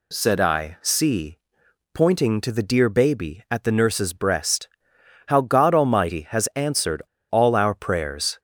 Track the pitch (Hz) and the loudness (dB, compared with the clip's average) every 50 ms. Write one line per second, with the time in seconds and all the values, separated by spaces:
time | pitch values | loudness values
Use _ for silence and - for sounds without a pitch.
0 | _ _ - - - 117 101 92 95 85 80 78 78 78 85 _ - - - - | _ _ -8 -2 0 0 2 2 2 2 0 -2 -4 -8 -14 _ -4 -4 -2 0
1 | 160 156 123 92 76 76 - _ _ _ _ _ _ _ _ _ _ _ _ - | 0 0 0 -2 -4 -8 -14 _ _ _ _ _ _ _ _ _ _ _ _ 2
2 | 156 175 190 - 147 113 110 107 - 127 107 117 107 92 123 127 123 113 98 120 | 2 2 4 2 0 0 0 0 -2 -4 -4 -4 -2 0 2 2 2 2 2 2
3 | 127 147 143 104 87 76 78 95 _ _ 120 113 _ 117 110 110 113 113 - - | 2 2 0 -2 -6 -10 -10 -14 _ _ -8 -4 _ 0 2 2 2 2 0 -2
4 | 101 87 87 _ 101 98 92 78 - - - - - _ _ _ _ _ _ _ | -4 -6 -4 _ 0 0 0 0 -2 -4 -4 -4 -6 _ _ _ _ _ _ _
5 | _ - _ _ _ - 143 135 131 113 - 131 147 170 175 156 143 127 117 101 | _ -20 _ _ _ 0 0 0 2 2 2 4 4 4 4 4 4 4 2 2
6 | 90 85 87 80 78 - - 110 104 - _ 139 143 147 143 - - 87 80 73 | 0 0 -4 -8 -10 -4 -4 -4 -4 -2 _ -6 -6 -4 -4 -4 -2 -4 -4 -6
7 | - _ _ _ _ _ - 113 120 120 120 107 104 104 98 _ - - 95 85 | -8 _ _ _ _ _ 2 4 4 4 4 2 0 0 -2 _ -4 -2 -2 -2
8 | 78 71 69 73 - - - _ | -2 -4 -6 -6 -6 -6 -6 _